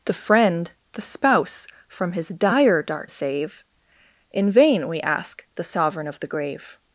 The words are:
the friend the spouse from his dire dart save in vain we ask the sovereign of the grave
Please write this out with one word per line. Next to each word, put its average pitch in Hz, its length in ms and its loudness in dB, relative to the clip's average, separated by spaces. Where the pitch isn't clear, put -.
the - 80 -2
friend 185 580 2
the - 80 -12
spouse - 640 0
from 175 260 -6
his 170 160 -6
dire 208 520 2
dart 151 280 -8
save 143 560 -6
in 196 180 0
vain 226 380 6
we 165 120 -4
ask - 440 -4
the 170 80 -6
sovereign 156 440 -2
of 147 120 -10
the 151 60 -6
grave 143 520 -8